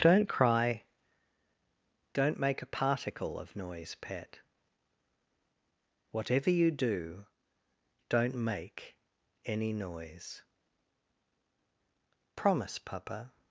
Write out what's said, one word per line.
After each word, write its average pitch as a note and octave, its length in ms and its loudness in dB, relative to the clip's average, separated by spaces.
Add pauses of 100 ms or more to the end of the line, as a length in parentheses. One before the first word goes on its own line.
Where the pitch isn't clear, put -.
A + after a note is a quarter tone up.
Don't G3 260 8
cry, A#2 540 2 (1300)
don't C#3+ 260 2
make C#3 240 0
a - 20 -8
particle G2+ 720 -2
of E2 180 -10
noise, F2 460 -8
pet. - 380 -10 (1700)
Whatever B2+ 400 0
you E3+ 220 4
do, G2+ 540 -2 (840)
don't A#2+ 240 2
make A2 600 -6 (500)
any A2 260 -2
noise. F2 680 -8 (1900)
Promise F3 440 0
papa." G#2+ 520 -10 (180)